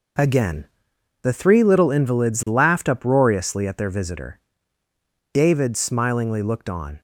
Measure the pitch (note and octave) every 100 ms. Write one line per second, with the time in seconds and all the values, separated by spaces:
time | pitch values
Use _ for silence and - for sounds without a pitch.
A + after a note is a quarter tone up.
0 | _ - C#3+ B2+ G2+ D#2 - _ _ _
1 | _ _ B2+ B2 F#3 A3+ G#3+ F#3+ E3 C#3+
2 | B2+ B2 A#2 A2+ A2+ A2+ D#3 E3+ - B2
3 | A#2+ C3+ B2+ G2 - G2 G2 G2 G#2 F#2+
4 | F2 F2 B1+ - _ _ _ _ _ _
5 | _ _ _ C#3 D#3+ D3+ B2+ G#2+ - A#2+
6 | A#2+ A#2+ A2+ A2 G#2 A2+ - F2+ D2 D2+